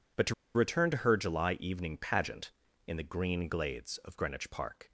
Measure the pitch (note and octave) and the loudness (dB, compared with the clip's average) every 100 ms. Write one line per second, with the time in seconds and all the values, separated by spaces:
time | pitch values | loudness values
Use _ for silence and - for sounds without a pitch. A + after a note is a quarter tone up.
0 | _ - A2 A#2 _ A#2 A2+ - E3+ C#3+ | _ -2 0 0 _ 2 4 4 2 4
1 | A#2+ A2 G2 D#2+ F2 F#2 F2+ F#2 F2 D2+ | 4 4 4 2 0 0 -2 -4 -4 -6
2 | - G#2 - - - _ _ _ - E2 | 0 0 0 -6 -14 _ _ _ -6 -6
3 | D#2 F2 F2+ F2 E2+ E2 D2+ B1 - - | -4 -2 0 0 -2 -2 -2 -4 -10 -12
4 | - - E2 C2 - - A1+ - - | -12 -4 -4 -4 -8 -8 -8 -10 -20